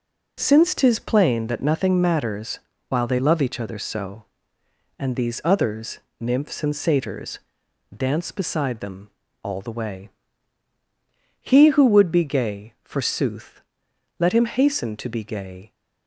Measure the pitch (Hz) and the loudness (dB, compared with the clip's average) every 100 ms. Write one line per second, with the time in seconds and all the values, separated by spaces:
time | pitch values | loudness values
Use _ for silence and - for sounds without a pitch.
0 | _ _ _ - - 294 330 - 254 220 | _ _ _ -10 4 4 4 4 2 2
1 | - 220 165 117 113 120 143 156 190 180 | 0 4 4 2 -2 -2 0 0 2 2
2 | 180 165 120 104 110 - _ _ _ 127 | 2 0 -2 -6 -8 -14 _ _ _ -2
3 | 120 127 135 165 131 - 113 107 - 107 | 0 0 2 0 0 -4 -8 -8 -8 -6
4 | 98 107 _ _ _ _ _ _ _ _ | -8 -10 _ _ _ _ _ _ _ _
5 | 135 123 120 117 160 196 117 110 110 - | -4 -2 -4 -2 0 0 0 -4 -12 -16
6 | _ _ 117 127 147 - 147 147 - 143 | _ _ -2 -2 -4 -4 -4 -2 0 0
7 | 110 101 - - _ _ _ _ _ 107 | -2 -10 -12 -14 _ _ _ _ _ -6
8 | 131 151 - - - 160 139 113 101 95 | -2 -2 -4 -8 -6 -4 -4 -4 -8 -10
9 | 104 _ _ _ 107 95 101 113 110 95 | -16 _ _ _ -6 -6 -6 -6 -6 -8
10 | 95 _ _ _ _ _ _ _ _ _ | -14 _ _ _ _ _ _ _ _ _
11 | _ _ _ _ - 269 302 285 262 202 | _ _ _ _ 4 6 8 6 6 6
12 | 180 175 147 139 113 101 107 _ _ 143 | 6 2 2 -2 -2 -6 -14 _ _ -4
13 | - - 123 107 - _ _ _ _ _ | -4 -2 -4 -4 -16 _ _ _ _ _
14 | _ _ 175 226 233 - 285 - 120 107 | _ _ 0 2 0 2 2 2 -6 -6
15 | 123 113 107 107 95 92 98 _ _ _ | -6 -6 -6 -8 -8 -12 -16 _ _ _